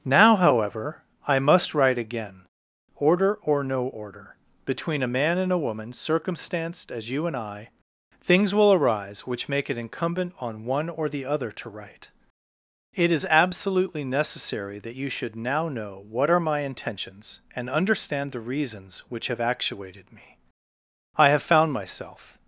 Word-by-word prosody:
"Now, 210 +12 +8
however, 120 - +1 0.2
I 140 -2 +4
must 150 +6 +5
write 135 -4 +3
again, 110 -5 -7 0.5
order 180 +7 +3
or 145 -2 +1
no 130 -2 -2
order. 105 -6 -12 0.3
Between 140 +2 -3
a 125 -1 -2
man 150 +7 +2
and 185 0 -1
a 180 - +3
woman 110 -6 -5
circumstanced 165 +3 -2
as 115 -1 -7
you 145 +6 -3
and 165 - -4
I, 105 -3 -9 0.5
things 190 +2 +4
will 205 -1 +7
arise 105 - 0
which 125 +1 -5
make 140 0 -2
it 140 - -3
incumbent 170 +10 -4
on 115 -3 -8
one 140 +6 -2
or 160 -2 -4
the 140 -2 -7
other 140 -5 -3
to 115 - -9
write. 105 -1 -16 0.8
It 170 -1 +2
is 160 -4 +3
absolutely 180 0 +3
necessary 130 -7 0
that 115 +3 -12
you 135 +2 -6
should 115 -3 -5
now 140 +8 -2
know 105 -7 -9
what 130 +8 0
are 175 0 +5
my 155 -3 -1
intentions, 110 -6 -7
and 125 0 -6
understand 145 -5 +1
the 125 - -8
reasons 115 -7 -5
which 115 -2 -4
have 120 -2 -4
actuated 110 -6 -3
me. - - -25 0.8
I 150 -2 +8
have 145 0 +3
found 160 -2 +4
myself 100 -8 -7
135 Hz, 160 wpm, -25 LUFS, 115-160 Hz, 0.8 s, Now